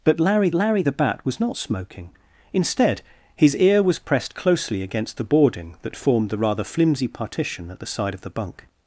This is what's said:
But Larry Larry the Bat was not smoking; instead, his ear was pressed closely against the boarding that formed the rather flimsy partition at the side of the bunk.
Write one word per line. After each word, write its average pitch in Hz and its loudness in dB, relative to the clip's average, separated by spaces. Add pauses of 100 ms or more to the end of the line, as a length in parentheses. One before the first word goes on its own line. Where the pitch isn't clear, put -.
But 160 2
Larry 196 2
Larry 208 0
the 143 2
Bat 127 -2
was 131 -2
not 233 -2
smoking; 92 -8 (420)
instead, 185 0 (340)
his 147 4
ear 202 4
was 180 2
pressed - -2
closely 160 0
against 107 -6
the - -6
boarding 110 2
that - -8
formed 113 2
the 104 -4
rather 107 -2
flimsy 151 0
partition 104 -8
at 92 -14
the - -12
side 101 -4
of 92 -14
the - -12
bunk. 95 -8 (200)